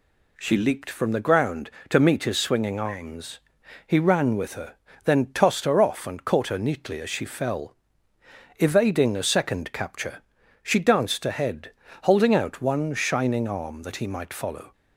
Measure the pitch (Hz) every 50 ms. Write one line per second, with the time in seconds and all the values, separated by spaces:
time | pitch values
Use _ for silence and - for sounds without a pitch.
0 | _ _ _ _ _ _ _ - - - 113 101 107 135 135 135 - - - -
1 | 127 113 113 110 107 156 160 165 143 98 85 80 73 - - - - - - -
2 | 139 165 156 - - 120 98 - - - 131 117 110 104 98 104 107 107 101 92
3 | 85 80 80 85 85 - - - _ _ _ _ _ - - - _ _ 170 156
4 | 160 180 185 170 147 123 110 101 92 - - 90 82 - - _ _ _ - -
5 | _ - 151 139 127 131 - - 202 180 - - - 143 139 190 220 - - -
6 | - 104 90 90 _ - - 135 123 - 104 95 101 139 160 - _ - 80 78
7 | 80 - - - - - - - 139 123 104 78 73 - _ _ _ _ _ _
8 | _ _ _ _ _ - - - - _ _ - 165 151 151 196 233 226 170 151
9 | 139 120 104 98 90 - - 185 - - - 87 82 - - - 101 - - -
10 | - 73 - - _ _ _ _ _ _ _ _ _ - - 208 165 247 226 170
11 | 113 - - - - 214 - - 143 120 85 78 - - _ _ _ - - -
12 | - - 196 202 220 233 220 160 98 80 - - 123 131 135 147 151 156 143 -
13 | - - - 123 127 123 120 117 117 107 101 92 80 80 78 78 82 87 - -
14 | 120 101 95 87 87 - - - - 95 76 - - - _ _ _ _ _